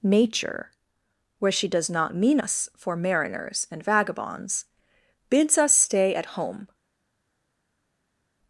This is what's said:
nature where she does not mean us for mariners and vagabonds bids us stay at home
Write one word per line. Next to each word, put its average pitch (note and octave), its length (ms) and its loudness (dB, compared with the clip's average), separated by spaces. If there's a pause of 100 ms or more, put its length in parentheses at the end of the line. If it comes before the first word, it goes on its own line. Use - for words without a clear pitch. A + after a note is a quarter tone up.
nature G#3 680 2 (680)
where G3 120 2
she F#3+ 160 -2
does E3+ 220 0
not E3+ 260 -2
mean B3 240 4
us - 420 -2
for F3 200 -6
mariners E3+ 720 -2
and D#3+ 120 -12
vagabonds - 840 -2 (640)
bids D4+ 280 4
us D4 160 4
stay F#3+ 420 2
at E3 120 -4 (100)
home E3 320 -6 (1800)